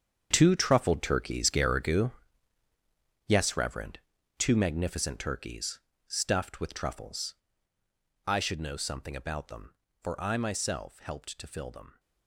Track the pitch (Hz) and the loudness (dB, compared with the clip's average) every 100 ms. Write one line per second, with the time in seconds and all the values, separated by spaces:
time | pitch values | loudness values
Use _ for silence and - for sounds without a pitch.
0 | _ _ _ - 165 185 - 127 - 76 | _ _ _ 6 8 6 4 4 4 0
1 | - 67 - 62 58 76 65 65 71 85 | 2 0 0 -2 0 2 2 2 2 2
2 | 120 - _ _ _ _ _ _ _ _ | 0 -4 _ _ _ _ _ _ _ _
3 | _ _ - 101 - - 60 58 53 - | _ _ 2 4 4 0 -2 -4 -10 -12
4 | _ _ _ _ - 110 92 78 87 - | _ _ _ _ 2 4 4 2 -2 -2
5 | - 64 - 65 57 58 - - _ _ | -4 -4 -6 -6 -8 -8 -8 -8 _ _
6 | _ - - 95 - - 85 - 73 - | _ -4 0 0 0 -6 -6 -4 -6 -6
7 | 53 - - - _ _ _ _ _ _ | -12 -8 -8 -10 _ _ _ _ _ _
8 | _ _ - 101 - 80 78 69 - 69 | _ _ -2 0 0 -4 -4 -6 -6 -6
9 | 78 67 80 76 - 58 50 _ _ _ | -8 -8 -6 -6 -6 -14 -16 _ _ _
10 | - - 98 117 113 98 - 73 - - | -8 -4 -2 -2 -2 -2 -2 -4 -6 -14
11 | - 73 - - - - 64 60 50 _ | -10 -10 -10 -14 -12 -10 -10 -12 -20 _
12 | _ _ | _ _